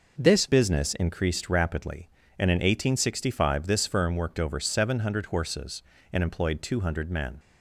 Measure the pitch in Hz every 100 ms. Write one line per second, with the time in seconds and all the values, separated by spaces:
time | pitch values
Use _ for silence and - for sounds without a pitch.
0 | _ - 139 202 - 135 110 76 73 -
1 | 87 - 92 87 - 90 85 80 78 76
2 | 90 _ _ - 95 87 92 110 131 131
3 | 120 - - - 76 71 82 104 - 104
4 | 87 87 - - 78 78 - - 107 127
5 | 107 104 92 85 80 76 65 - _ -
6 | _ 92 85 - 82 76 - 123 87 78
7 | 80 85 67 67 _ _